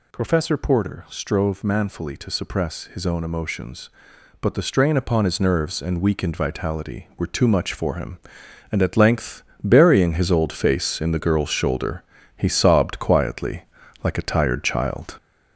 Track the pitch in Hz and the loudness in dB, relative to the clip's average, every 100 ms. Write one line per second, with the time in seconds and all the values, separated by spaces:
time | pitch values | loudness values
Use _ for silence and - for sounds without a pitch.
0 | _ - 117 165 - 147 - 127 90 - | _ -8 0 0 0 -2 2 0 0 -10
1 | - - - 101 101 95 104 104 101 - | -14 -14 -2 2 2 0 -2 0 -2 -6
2 | 76 71 - - 98 104 82 - - - | -10 -8 -10 -8 -4 -2 -2 -6 -12 -6
3 | 87 85 82 82 82 - 58 - - _ | -2 -2 -2 -4 -4 -8 -10 -14 -18 _
4 | - - _ _ 104 - - - 143 151 | -20 -20 _ _ -4 -2 -2 0 2 0
5 | - 113 98 - 95 87 78 - 78 87 | 0 0 0 2 2 2 -2 -6 -4 0
6 | 98 101 87 80 76 - 82 80 78 58 | 0 0 -4 -2 -4 -4 -6 -6 -8 -12
7 | - - 85 - 123 98 - - 76 76 | -14 -6 -6 2 2 2 0 -6 -4 -4
8 | 58 90 - - - - - 101 92 - | -8 -12 -18 -20 -20 -20 -4 0 2 6
9 | 110 120 - - _ _ 101 123 175 120 | 4 4 -6 -18 _ _ 6 8 8 6
10 | 87 82 90 85 80 - 78 67 - - | 4 2 2 2 2 0 0 0 -2 -4
11 | 82 80 85 78 76 - 73 64 57 92 | -2 0 0 0 0 -2 0 0 -4 -6
12 | _ _ _ - 92 - 95 78 69 - | _ _ _ -4 -2 2 4 4 2 -4
13 | - 82 58 - 60 85 _ _ - - | 2 2 2 -4 -8 -8 _ _ -20 -6
14 | 95 - - 85 71 65 - 58 65 - | -4 -4 -2 0 0 0 -2 -2 -4 -6
15 | - - _ _ _ | -12 -18 _ _ _